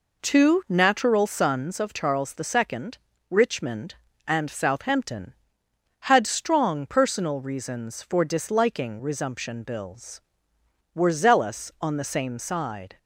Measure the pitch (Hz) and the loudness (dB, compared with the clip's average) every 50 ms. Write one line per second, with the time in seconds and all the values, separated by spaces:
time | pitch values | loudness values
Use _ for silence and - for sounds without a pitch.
0 | _ _ _ _ - - - 277 285 294 330 381 - - 180 175 180 190 214 - | _ _ _ _ -6 2 4 6 6 6 4 2 0 0 2 4 4 4 4 2
1 | - 247 226 208 202 208 - - 185 147 135 131 131 165 185 - 214 208 - - | 2 2 4 4 2 0 0 0 2 2 2 -2 -4 -6 -6 -6 -6 -6 -6 -4
2 | - 147 139 139 139 - - - 156 - - 240 220 - 131 117 135 220 - _ | -2 0 0 0 -2 -6 -8 -10 -8 -2 0 0 0 0 -6 -10 -10 -12 -14 _
3 | _ _ _ _ _ _ 175 196 247 - - - - 123 113 107 113 180 - - | _ _ _ _ _ _ 4 4 4 4 4 -6 -4 -4 -4 -6 -8 -10 -14 -18
4 | _ _ _ _ _ - 156 160 151 143 - - - 143 135 - - 254 277 269 | _ _ _ _ _ -2 -2 -2 -2 -4 -6 -2 0 0 0 0 -2 -2 -2 -2
5 | 247 - 123 104 90 - - _ _ _ _ _ _ _ _ _ _ _ _ _ | -2 -4 -8 -8 -10 -12 -16 _ _ _ _ _ _ _ _ _ _ _ _ _
6 | - - 269 254 214 - - - _ - 330 302 262 190 156 147 143 - - 262 | 4 6 6 6 6 2 -6 -6 _ 2 2 2 4 2 0 -4 -6 0 2 2
7 | 269 - - - 180 156 143 135 131 135 135 135 120 - 123 120 117 113 - - | 2 2 0 -4 -2 -2 -4 -4 -4 -6 -6 -6 -6 -6 -8 -8 -8 -10 -10 -14
8 | - _ - 180 170 147 165 160 - - 220 220 233 233 _ - 135 117 107 107 | -10 _ 0 0 2 2 0 -4 -2 0 0 2 2 2 _ -4 -6 -6 -8 -6
9 | 127 147 147 - 151 131 123 - - - 117 117 110 - 120 110 98 90 92 120 | -6 -6 -4 -4 -6 -6 -6 -8 -8 -8 -8 -8 -8 -8 -8 -8 -8 -10 -14 -16
10 | - - - - _ _ _ _ _ _ _ _ _ _ _ _ _ _ _ 160 | -18 -18 -18 -20 _ _ _ _ _ _ _ _ _ _ _ _ _ _ _ 2
11 | 175 175 165 147 170 233 240 175 117 101 113 - - - _ _ - 156 151 147 | 2 2 2 4 6 6 6 6 4 -2 -6 -10 -14 -16 _ _ -4 -2 -2 -2
12 | 139 - - 151 131 127 120 117 - - 185 170 151 123 107 101 92 - - _ | -4 -2 -2 -4 -2 -2 -6 -8 -6 -6 -4 -4 -4 -6 -8 -10 -12 -16 -18 _
13 | _ | _